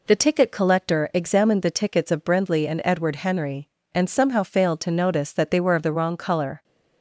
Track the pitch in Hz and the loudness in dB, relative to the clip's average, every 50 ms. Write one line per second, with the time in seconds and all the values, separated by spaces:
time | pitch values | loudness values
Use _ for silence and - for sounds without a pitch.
0 | _ - - - - 302 302 - 254 - - - 190 185 185 185 _ - 170 156 | _ 2 2 2 2 0 4 4 2 2 2 -2 2 2 2 2 _ 0 0 0
1 | 151 - - 180 165 - - 196 214 226 214 196 175 175 - - 208 202 - 175 | 0 0 -2 -4 -2 2 2 2 4 4 2 2 0 -2 -2 -2 -4 0 0 -2
2 | 151 - 175 156 _ - 175 190 196 175 170 156 151 147 160 165 - - 185 170 | 0 0 -4 -2 _ 0 0 0 0 0 0 -2 0 -2 -4 -2 -2 -2 -2 0
3 | 165 156 143 143 - 185 185 185 151 143 139 139 143 _ _ _ _ _ - 180 | -2 -4 -4 -4 -4 -4 -2 -2 -4 -4 -6 -8 -12 _ _ _ _ _ -2 -2
4 | 180 180 - - 262 277 254 220 190 - - 190 185 180 160 160 - 175 170 175 | -2 0 2 0 0 2 2 -2 -2 0 0 0 2 2 0 -2 -4 -2 -2 0
5 | 180 185 180 151 147 - - - 156 - - 180 175 185 175 160 151 165 151 165 | 0 0 0 -2 -4 -2 -2 -2 0 0 0 0 2 2 0 0 0 -2 -2 -2
6 | 165 165 175 - - - 175 160 143 135 143 143 _ _ _ _ _ _ _ _ | -2 -4 -4 -6 -4 -4 -2 -2 -2 -4 -8 -12 _ _ _ _ _ _ _ _